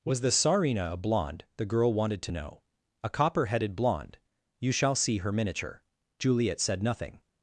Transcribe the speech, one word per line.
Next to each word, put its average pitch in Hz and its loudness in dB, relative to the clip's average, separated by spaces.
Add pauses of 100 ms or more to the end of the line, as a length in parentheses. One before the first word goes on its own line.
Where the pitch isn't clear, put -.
"Was 135 -2
the 127 2
Tsarina 131 2
a 90 -6
blonde?" 90 -2 (120)
the 113 -4
girl 113 2
wanted 107 0
to - -6
know. 80 -8 (400)
"A 113 -4
copper 156 2
headed 107 0
blonde. 90 -2 (420)
You 123 0
shall 135 2
see 113 0
her 98 -4
miniature." 101 -4 (380)
Juliet 120 2
said 98 -2
nothing. - -4 (220)